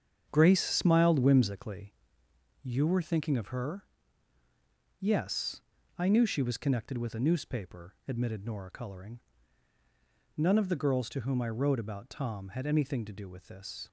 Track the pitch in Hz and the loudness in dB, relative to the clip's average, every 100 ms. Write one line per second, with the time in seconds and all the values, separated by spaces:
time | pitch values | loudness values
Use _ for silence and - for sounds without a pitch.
0 | _ _ _ 151 165 190 - - 175 165 | _ _ _ 6 8 6 2 0 4 6
1 | 170 156 127 135 101 101 - 92 98 _ | 6 6 6 6 4 -2 -8 -10 -12 _
2 | _ _ _ _ _ _ 127 123 156 185 | _ _ _ _ _ _ -4 0 2 2
3 | - 165 151 131 101 127 131 196 _ _ | 2 -2 0 -2 -2 -6 -6 -8 _ _
4 | _ _ _ _ _ _ _ _ _ _ | _ _ _ _ _ _ _ _ _ _
5 | 190 196 98 - - - _ _ _ - | 0 0 0 -6 -6 -10 _ _ _ -2
6 | 185 214 233 - 123 117 - 123 - 123 | 2 4 4 0 -2 0 0 -2 -2 -6
7 | 117 113 135 170 - 120 92 90 87 _ | -4 0 0 0 -2 -6 -6 -14 -16 _
8 | - 117 120 107 107 104 92 - 110 95 | -6 -2 -2 -4 -6 -8 -8 -10 -10 -10
9 | 98 117 _ _ _ _ _ _ _ _ | -12 -14 _ _ _ _ _ _ _ _
10 | _ _ _ - 165 208 185 156 143 131 | _ _ _ -2 2 2 2 0 0 0
11 | 120 135 117 127 117 113 143 131 104 101 | -2 -4 -2 -2 -2 -2 0 0 -2 -8
12 | - - 127 104 95 123 135 151 139 131 | -12 -8 -6 -6 -8 -8 0 0 0 -4
13 | 110 101 98 90 - 98 95 - - | -4 -10 -12 -12 -16 -16 -14 -14 -14